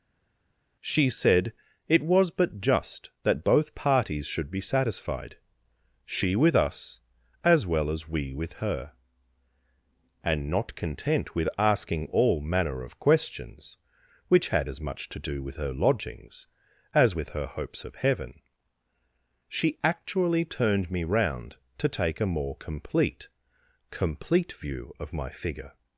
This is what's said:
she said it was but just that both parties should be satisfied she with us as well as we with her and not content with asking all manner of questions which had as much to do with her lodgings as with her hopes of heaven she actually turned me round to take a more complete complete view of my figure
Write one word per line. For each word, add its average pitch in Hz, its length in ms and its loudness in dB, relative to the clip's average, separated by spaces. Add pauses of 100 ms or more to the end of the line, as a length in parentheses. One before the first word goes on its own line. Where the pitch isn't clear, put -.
(800)
she 143 280 2
said 98 440 4 (340)
it 156 160 4
was 175 280 2
but 175 300 -2
just - 500 -2 (120)
that 101 220 0
both 135 300 2
parties 117 520 0
should 73 240 -4
be 95 100 -4
satisfied 80 760 -2 (680)
she 92 300 0
with 131 200 4
us - 460 0 (440)
as 165 200 6
well 78 240 2
as 80 200 -4
we 71 260 -2
with 80 200 -6
her 80 380 -4 (1300)
and 76 260 0
not 92 260 -2
content 104 600 -4
with 82 220 0
asking 98 500 0
all 98 340 2
manner 78 420 -2
of - 160 -12
questions - 760 -2 (520)
which - 200 4
had 71 200 2
as 67 120 -8
much 71 280 -6
to - 100 -8
do 71 240 -4
with 67 140 -8
her 69 160 -4
lodgings 73 760 -2 (480)
as 120 200 6
with 80 180 -4
her 73 160 -4
hopes - 380 -8
of 69 120 -10
heaven 90 460 -2 (1040)
she - 360 0
actually 170 600 0
turned 101 460 2
me 90 140 0
round 80 540 0 (200)
to 147 100 -2
take 85 320 0
a 107 60 2
more 76 300 0
complete - 720 -2 (640)
complete - 600 -2
view 65 440 -8
of 80 160 -8
my 67 160 -4
figure - 440 -8 (240)